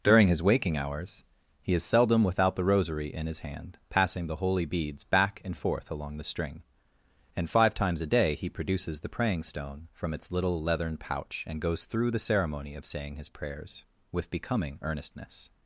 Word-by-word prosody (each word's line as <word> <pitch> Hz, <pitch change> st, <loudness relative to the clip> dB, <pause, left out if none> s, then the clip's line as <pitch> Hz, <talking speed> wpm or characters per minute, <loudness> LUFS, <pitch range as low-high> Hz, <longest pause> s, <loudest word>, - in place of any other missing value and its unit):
During 105 Hz, -2 st, +9 dB
his 85 Hz, -2 st, +3 dB
waking 95 Hz, -, +4 dB
hours 75 Hz, +6 st, -4 dB, 0.4 s
he 90 Hz, -, +1 dB
is 85 Hz, -, +4 dB
seldom 115 Hz, -1 st, +7 dB
without 95 Hz, -1 st, +3 dB
the 90 Hz, -, -1 dB
rosary 85 Hz, -6 st, +1 dB
in 80 Hz, 0 st, -5 dB
his 80 Hz, -1 st, -2 dB
hand, 80 Hz, +4 st, -11 dB
passing 95 Hz, -2 st, +3 dB
the 80 Hz, -1 st, -5 dB
holy 95 Hz, -1 st, 0 dB
beads 75 Hz, -4 st, -4 dB
back 100 Hz, +2 st, +3 dB
and 90 Hz, -2 st, -5 dB
forth -, -, -3 dB
along 75 Hz, 0 st, -7 dB
the 75 Hz, -, -8 dB
string; -, -, -4 dB, 0.7 s
and 85 Hz, -, -2 dB
five 110 Hz, +3 st, +5 dB
times 90 Hz, -5 st, 0 dB
a 80 Hz, -, -3 dB
day 110 Hz, -5 st, +4 dB
he -, -, -5 dB
produces 85 Hz, -5 st, -3 dB
the -, -, -7 dB
praying 105 Hz, -9 st, -1 dB
stone 75 Hz, 0 st, -6 dB
from 85 Hz, -, -5 dB
its 75 Hz, -, -7 dB
little 90 Hz, -1 st, 0 dB
leathern 80 Hz, -1 st, -1 dB
pouch -, -, -6 dB
and 80 Hz, -1 st, -7 dB
goes 85 Hz, 0 st, 0 dB
through 115 Hz, +2 st, 0 dB
the 115 Hz, -1 st, -1 dB
ceremony 75 Hz, -10 st, 0 dB
of 75 Hz, -1 st, -11 dB
saying 70 Hz, -1 st, -2 dB
his 75 Hz, -, -9 dB
prayers, 75 Hz, 0 st, -9 dB, 0.3 s
with -, -, -4 dB
becoming 70 Hz, 0 st, -3 dB
earnestness. 75 Hz, -2 st, -7 dB
85 Hz, 190 wpm, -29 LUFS, 75-95 Hz, 0.7 s, During